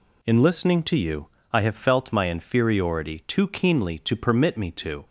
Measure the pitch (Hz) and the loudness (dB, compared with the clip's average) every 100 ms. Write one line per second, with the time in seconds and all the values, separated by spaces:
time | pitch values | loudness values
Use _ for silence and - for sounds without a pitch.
0 | _ _ - 113 151 175 180 175 160 160 | _ _ 2 4 4 4 0 0 0 -2
1 | 82 76 73 _ _ 113 107 101 - 131 | -2 -6 -10 _ _ 0 0 0 2 0
2 | - 107 90 85 - 123 113 104 87 82 | 0 -2 0 -4 -2 0 2 2 0 -2
3 | 78 80 - - 196 - 185 156 90 80 | -6 -10 -6 -2 -2 0 0 0 -2 -6
4 | - 107 - 117 120 - 90 - 82 73 | -6 -2 0 2 0 -2 -8 -8 -8 -8
5 | - | -10